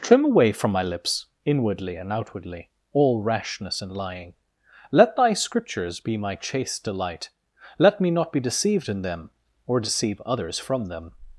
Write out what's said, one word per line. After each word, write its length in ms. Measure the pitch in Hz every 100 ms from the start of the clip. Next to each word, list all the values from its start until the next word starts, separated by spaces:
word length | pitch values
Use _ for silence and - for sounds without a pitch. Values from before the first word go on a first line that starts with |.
Trim 240 | - 254
away 260 | 302 214 120
from 200 | 196 107
my 100 | 95
lips, 460 | 90 87 - - - _
inwardly 500 | - 143 113 92 92
and 160 | 87 92
outwardly, 600 | 110 - 101 87 87 - _ _
all 300 | 143 143 113
rashness 640 | 104 110 - - 95 -
and 80 | 98
lying. 420 | 95 95 90 85 _ _ _ _ - -
Let 240 | 143 226
thy 180 | - 247
Scriptures 680 | 202 - 233 226 - 87 87
be 180 | 117 107
my 200 | 101 95
chaste 500 | - 135 123 - 113
delight. 440 | 95 90 85 - _ _ _ - -
Let 220 | 175 208
me 100 | 185
not 220 | 170 160
be 80 | 143
deceived 480 | 123 - 202 202 123
in 140 | 101
them, 280 | 92 85 80 _ _ _ -
or 140 | 123
deceive 400 | 110 - 113 101
others 360 | - 123 82 -
from 280 | - 131 95
them. 300 | 85 82 - -